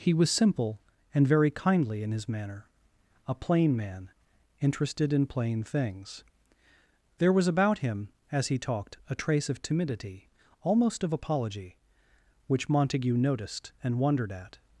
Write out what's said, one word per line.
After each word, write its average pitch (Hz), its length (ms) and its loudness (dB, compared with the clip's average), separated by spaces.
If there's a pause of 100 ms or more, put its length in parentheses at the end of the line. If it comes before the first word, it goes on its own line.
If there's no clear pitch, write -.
He 170 140 4
was 160 160 4
simple 123 480 2 (340)
and 143 140 6
very 151 240 6
kindly 143 500 0
in 107 100 -4
his 110 160 -4
manner, 104 380 -8 (640)
a 127 80 -4
plain 165 420 2
man, 95 320 -10 (500)
interested 143 540 0
in 139 140 2
plain 117 340 -2
things. 104 640 -6 (960)
There 180 120 4
was 190 160 4
about 185 380 2
him, 104 240 -4 (220)
as 139 160 0
he 131 100 0
talked, 113 400 -6 (140)
a 135 40 -4
trace 151 320 -2
of 131 140 -6
timidity, 120 720 -6 (320)
almost 220 400 2
of 165 100 -2
apology, 110 600 -6 (720)
which 131 200 0
Montague 135 480 0
noticed 120 580 -2 (100)
and 120 160 -2
wondered 131 320 0
at. 95 260 -16 (240)